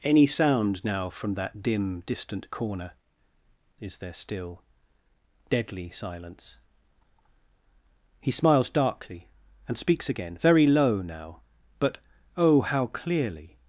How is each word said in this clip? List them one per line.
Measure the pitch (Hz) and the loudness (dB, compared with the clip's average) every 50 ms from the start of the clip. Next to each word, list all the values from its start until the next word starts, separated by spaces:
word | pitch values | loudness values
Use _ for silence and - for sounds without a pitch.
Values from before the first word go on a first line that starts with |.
| - | 2
Any | 143 151 151 147 | 6 8 8 8
sound | 139 - - 160 147 135 117 107 101 98 90 - | 6 6 2 2 4 4 2 2 0 -2 -2 -4
now | 107 101 98 92 92 | -4 -2 -2 -4 -6
from | - - - 104 98 | -6 -6 -6 -4 -4
that | 95 95 - - 107 | -4 -6 -8 -8 -6
dim, | 98 117 110 104 98 95 90 90 - | -2 -2 0 0 -2 -2 -4 -8 -6
distant | - 120 - - - 104 98 - _ | -8 -8 -8 -6 -8 -10 -10 -10 _
corner? | - - 117 107 101 92 87 90 - _ _ _ _ _ _ _ _ _ _ _ _ _ _ _ _ _ | -8 -6 -6 -6 -6 -8 -10 -12 -16 _ _ _ _ _ _ _ _ _ _ _ _ _ _ _ _ _
Is | 110 95 - - | -14 -14 -12 -12
there | 98 90 | -12 -12
still; | 85 - - - 107 95 90 87 85 - _ _ _ _ _ _ _ _ _ _ _ _ _ _ _ _ _ _ | -12 -12 -10 -10 -8 -8 -8 -10 -12 -16 _ _ _ _ _ _ _ _ _ _ _ _ _ _ _ _ _ _
deadly | 143 120 113 - 101 92 87 85 | -2 -2 -2 -4 -8 -10 -10 -10
silence. | - - - 92 87 85 87 85 87 - - - - _ _ _ _ _ _ _ _ _ _ _ _ _ _ _ _ _ _ _ _ _ _ _ _ _ _ _ _ _ _ _ _ _ | -12 -10 -10 -10 -10 -10 -12 -14 -16 -16 -20 -20 -20 _ _ _ _ _ _ _ _ _ _ _ _ _ _ _ _ _ _ _ _ _ _ _ _ _ _ _ _ _ _ _ _ _
He | - 131 | -6 -4
smiles | - - 160 160 151 135 120 - | -2 2 4 4 6 4 2 0
darkly, | - 151 135 123 - _ - - 92 85 - _ _ _ _ _ - _ - - | 0 0 0 0 -2 _ -16 -16 -16 -16 -16 _ _ _ _ _ -20 _ -8 -8
and | - | -8
speaks | - - - 170 - - - | -4 0 0 0 0 0 -6
again; | 127 - 90 85 87 - | -6 -6 -6 -10 -8 0
very | - 165 170 160 151 | 4 4 6 6 6
low | 143 143 151 143 127 107 98 | 6 6 4 4 2 2 0
now, | 90 85 80 80 80 80 80 - _ _ _ _ _ _ _ _ | -4 -6 -10 -12 -12 -14 -16 -18 _ _ _ _ _ _ _ _
but | 143 135 - - _ _ _ _ _ _ _ | -2 -2 -2 -6 _ _ _ _ _ _ _
oh, | 175 170 165 151 139 | 2 4 6 6 6
how | 110 - 139 135 127 | 4 2 -2 -2 -2
clearly! | 113 - - - 170 175 165 135 107 85 76 80 85 _ _ _ | -2 -6 -8 -4 -2 -2 -2 -2 -4 -6 -10 -14 -20 _ _ _